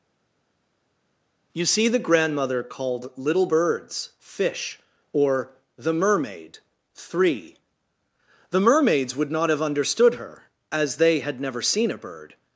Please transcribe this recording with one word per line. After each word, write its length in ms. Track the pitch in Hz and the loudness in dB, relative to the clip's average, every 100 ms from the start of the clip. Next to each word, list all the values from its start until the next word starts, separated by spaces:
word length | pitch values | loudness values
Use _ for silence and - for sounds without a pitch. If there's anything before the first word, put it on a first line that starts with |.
| _ _ _ _ _ _ _ _ _ _ _ _ _ _ _ | _ _ _ _ _ _ _ _ _ _ _ _ _ _ _
You 120 | 165 | -4
see 240 | 170 214 226 | -2 2 2
the 100 | 233 | 0
grandmother 640 | 160 165 160 147 131 127 | 2 2 2 -2 -2 -4
called 480 | 123 - 131 123 127 - | -6 -6 -4 -4 -8 -6
little 300 | 135 175 | 0 0
birds 680 | 175 160 170 113 - - - _ | 2 2 2 -2 -6 -12 -12 _
fish, 600 | - - 185 - - - _ _ _ | -18 -4 -4 -2 -10 -12 _ _ _
or 380 | 147 139 131 123 _ _ - | 0 2 0 -4 _ _ -6
THE 160 | 139 | -2
MERMAID 640 | 160 202 202 120 90 80 - _ _ _ | 0 2 2 0 -8 -16 -20 _ _ _
three 640 | - - 170 185 120 82 _ _ _ _ _ _ _ _ _ _ | -20 -8 2 2 2 -8 _ _ _ _ _ _ _ _ _ _
the 100 | 185 | 2
mermaids 540 | 208 294 262 147 127 | 4 4 4 2 0
would 160 | 131 151 | -4 -2
not 200 | 160 165 | 0 0
have 100 | 147 | 0
understood 540 | 151 143 135 - 240 | 0 -2 -2 4 4
her, 340 | - 98 76 _ _ _ | 4 -12 -16 _ _ _
as 260 | 156 147 131 | -2 -2 2
they 220 | 165 160 | 2 2
had 180 | 131 127 | -2 -6
never 220 | 135 120 | -6 -4
seen 280 | 113 202 226 | -2 0 -2
a 80 | 113 | -4
bird. 380 | 101 82 76 - _ | -10 -14 -18 -20 _